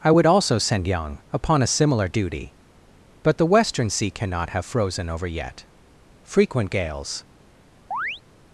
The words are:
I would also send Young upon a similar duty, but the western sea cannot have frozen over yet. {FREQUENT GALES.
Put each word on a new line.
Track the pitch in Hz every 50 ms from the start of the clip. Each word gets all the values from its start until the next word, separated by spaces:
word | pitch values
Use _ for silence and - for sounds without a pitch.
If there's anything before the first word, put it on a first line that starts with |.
| -
I | 156
would | 160 170 156
also | 156 180 202 - - 131
send | 104 - - 117 98 87
Young | 92 92 85 80 73 73 - - -
upon | - 139 - - 160 143
a | 120
similar | - - - 156 151 135 110 98
duty, | 87 - 113 98 87 - 71 - - _ _ _ _ _ - _ - - - - _ - -
but | - 156 151
the | - 170
western | 165 196 226 220 - - - 120 101
sea | - - 113 95
cannot | - - 113 95 90 85 85 -
have | - 95 -
frozen | - - 123 104 95 90 - 90 82
over | 82 82 90
yet. | 87 80 82 69 64 - - - _ _ _ _ _ - _ _ _ - _ _
{FREQUENT | - - 196 208 - - 123 104 90
GALES. | - 101 87 78 76 71 71 - - - - _ _ _ _ _ _ _ _ _ _ _ _ _ 807 1077 - 1077 1077 - _ _ _ _ _ _